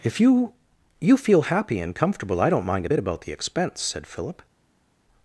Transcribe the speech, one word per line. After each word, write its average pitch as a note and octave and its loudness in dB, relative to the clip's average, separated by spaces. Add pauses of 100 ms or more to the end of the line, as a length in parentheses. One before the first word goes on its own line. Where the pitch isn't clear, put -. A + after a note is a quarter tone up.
"If - -4
you B3 4 (460)
you G#3 6
feel G3 4
happy E3+ -2
and E2+ -6
comfortable G2 -2
I B2+ 4
don't C3 0
mind F#2 -2
a - 0
bit - 0
about F2+ -4
the D#2 -10
expense," - -6
said - -8
Philip. A#2 -10 (840)